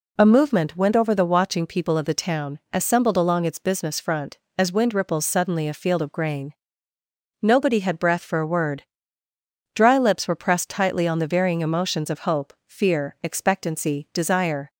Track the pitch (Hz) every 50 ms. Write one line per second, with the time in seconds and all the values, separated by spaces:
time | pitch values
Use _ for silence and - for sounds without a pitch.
0 | _ _ _ - 214 214 220 262 302 294 - 180 156 156 - 175 190 202 214 226
1 | 226 226 214 190 180 170 175 175 190 - - 175 165 - - 180 165 - 160 160
2 | 147 160 151 - - - 165 156 147 139 143 147 _ _ - 185 - - 233 240
3 | 247 233 185 180 170 175 175 175 170 165 - - _ 190 190 - - 156 151 -
4 | - - 165 151 143 147 - _ _ _ _ - 190 175 175 208 240 240 214 196
5 | 190 - 165 151 - - - 190 180 185 175 160 151 151 147 - - 180 180 165
6 | 156 143 - - 160 156 147 139 139 147 - _ _ _ _ _ _ _ _ _
7 | _ _ _ _ _ _ _ _ - 208 233 269 262 277 240 214 185 190 170 165
8 | - 170 170 175 - - 170 160 160 156 170 175 160 147 143 135 _ _ _ _
9 | _ _ _ _ _ _ _ _ _ _ _ _ _ _ _ - 220 240 262 269
10 | 254 220 180 - - - 170 - - - 180 175 - _ - - 196 190 - 175
11 | 170 170 165 165 160 151 175 180 185 185 165 170 160 156 160 170 185 - - 165
12 | 151 - 156 - - 190 165 147 139 _ - _ _ _ - - 208 190 170 147
13 | 143 139 _ _ - 165 - - _ 196 190 _ - 170 160 - - 156 147 143
14 | 151 _ _ 180 165 - 190 185 185 170 151 139 139 - _